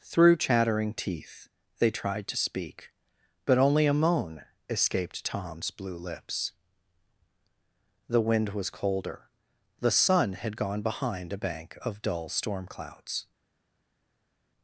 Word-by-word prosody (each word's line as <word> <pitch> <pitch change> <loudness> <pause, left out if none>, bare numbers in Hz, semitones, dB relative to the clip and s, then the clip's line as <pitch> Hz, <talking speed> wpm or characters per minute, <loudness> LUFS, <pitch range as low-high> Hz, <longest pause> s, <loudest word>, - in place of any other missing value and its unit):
Through 170 0 +7
chattering 115 -5 +2
teeth 85 -6 -7 0.3
they 115 - +5
tried 100 -1 -4
to - - -3
speak, - - -3 0.5
but 130 - +5
only 145 +3 +5
a 145 - +5
moan 145 - +1 0.3
escaped 90 -2 0
Tom's - - -4
blue 95 -3 -9
lips. 85 -2 -4 1.6
The 120 -1 +4
wind 110 -1 +2
was 100 -2 -3
colder; 95 -1 -4 0.5
the - - +3
sun 180 - +5
had 105 +3 -6
gone 100 0 -2
behind 105 -4 -3
a 100 - -9
bank 85 -2 -6
of 110 -4 -5
dull 85 -7 -3
storm 95 -3 -2
clouds. - - -7
105 Hz, 125 wpm, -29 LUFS, 95-120 Hz, 1.6 s, Through